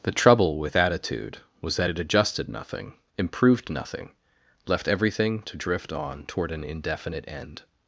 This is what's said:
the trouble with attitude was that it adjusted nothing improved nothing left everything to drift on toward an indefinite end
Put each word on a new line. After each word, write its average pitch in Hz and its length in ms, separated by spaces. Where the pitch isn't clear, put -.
the - 80
trouble 101 460
with 76 180
attitude 85 640
was 85 140
that 87 160
it 85 120
adjusted 85 500
nothing - 440
improved 120 540
nothing - 400
left 87 220
everything 107 560
to - 120
drift 85 360
on 71 340
toward 85 240
an 80 140
indefinite 78 640
end 76 340